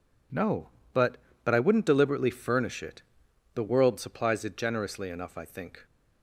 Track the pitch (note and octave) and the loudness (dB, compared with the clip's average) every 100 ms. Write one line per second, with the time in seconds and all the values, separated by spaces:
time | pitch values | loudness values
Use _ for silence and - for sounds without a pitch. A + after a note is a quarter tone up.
0 | _ _ _ C#3 G#3+ G#2+ - _ _ B2+ | _ _ _ -4 -2 -2 -6 _ _ 2
1 | B2 - _ _ - A#2 C#3+ A3 F3+ C#3 | 2 0 _ _ 2 4 4 2 4 4
2 | C#3 C#3 B2+ - - B2 G#2+ - D#2+ - | 4 2 -2 -4 -2 -2 -2 -8 -14 -16
3 | _ _ _ _ _ - G#2 B2+ C3 G#2 | _ _ _ _ _ -8 0 4 4 2
4 | - - A#2 A2 G#2+ F2 A#2 A2+ G2+ - | -14 -4 -2 -2 -6 -6 -4 -4 -6 -8
5 | F#2+ F2 F2+ - D#2+ - F2 - - _ | -10 -10 -12 -12 -14 -14 -16 -18 -20 _
6 | _ _ | _ _